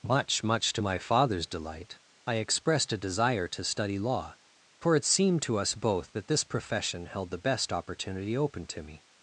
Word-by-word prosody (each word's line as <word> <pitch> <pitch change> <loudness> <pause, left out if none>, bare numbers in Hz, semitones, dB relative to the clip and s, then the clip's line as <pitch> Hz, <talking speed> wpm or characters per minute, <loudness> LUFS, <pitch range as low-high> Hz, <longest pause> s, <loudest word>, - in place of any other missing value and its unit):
Much - - +2
much 115 +1 +2
to 115 - -2
my 95 -4 0
father's 115 - +2
delight, 80 0 -10 0.3
I 120 - -1
expressed 130 +5 +2
a - - 0
desire 100 0 0
to - - -7
study 100 -2 -1
law, 100 - -3 0.4
for 165 -1 +4
it 150 - +3
seemed 185 -6 +5
to 110 -4 0
us 100 - +1
both - - -1
that - - -7
this - - +3
profession 85 0 -3
held 95 -3 -7
the 90 -1 -9
best - - +1
opportunity 95 +5 -5
open 145 - -2
to 85 - -8
me. 75 0 -18
100 Hz, 190 wpm, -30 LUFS, 90-120 Hz, 0.4 s, seemed